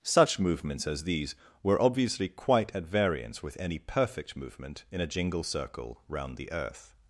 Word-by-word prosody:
Such -, -, +7 dB
movements 80 Hz, -7 st, -1 dB
as 75 Hz, -1 st, -2 dB
these 80 Hz, -5 st, -2 dB, 0.3 s
were 100 Hz, +1 st, +4 dB
obviously 125 Hz, -6 st, +3 dB
quite 110 Hz, +3 st, +2 dB
at 90 Hz, -4 st, -4 dB
variance 95 Hz, -2 st, +1 dB
with -, -, -8 dB
any 85 Hz, -3 st, -3 dB
perfect -, -, -1 dB
movement 70 Hz, +1 st, -11 dB
in 90 Hz, -, -3 dB
a 85 Hz, -, -1 dB
jingle 90 Hz, 0 st, -1 dB
circle 80 Hz, -6 st, -6 dB
round 70 Hz, -4 st, -6 dB
the -, -, -10 dB
earth. -, -, -6 dB
85 Hz, 170 wpm, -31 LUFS, 75-95 Hz, 0.3 s, Such